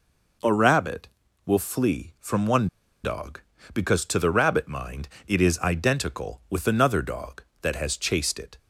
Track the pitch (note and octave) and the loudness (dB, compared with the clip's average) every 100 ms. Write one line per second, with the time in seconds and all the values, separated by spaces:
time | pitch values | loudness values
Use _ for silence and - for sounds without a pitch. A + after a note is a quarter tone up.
0 | _ _ _ _ A#2 G#2+ A2+ D3+ F2 - | _ _ _ _ 2 4 6 4 0 -10
1 | - _ _ _ - G2 - - B2+ C2+ | -12 _ _ _ 0 0 0 0 0 0
2 | - _ - G#2+ G#2 B2+ G2+ _ _ _ | -8 _ -4 -2 2 2 0 _ _ _
3 | - A#1 - - _ _ - - F2+ F#2 | -6 -6 -10 -16 _ _ -8 -6 0 0
4 | - G2+ F2 G2 D#3 - - C#2 B1 C2 | 0 0 2 2 2 0 -4 -10 -10 -10
5 | C#2 - - G2 F2+ E2 F2 E2+ B2+ C#3 | -12 -16 -4 4 4 4 -2 0 0 0
6 | E2+ - G#1+ - _ F#2 - A2 C3+ F#2+ | -4 -6 -10 -12 _ -2 0 2 2 2
7 | C2 A#1+ - - _ _ D#2 D2+ D2 - | -2 -8 -10 -16 _ _ -4 -2 -4 -4
8 | - F2 - - - - | -2 -2 -2 -6 -12 -18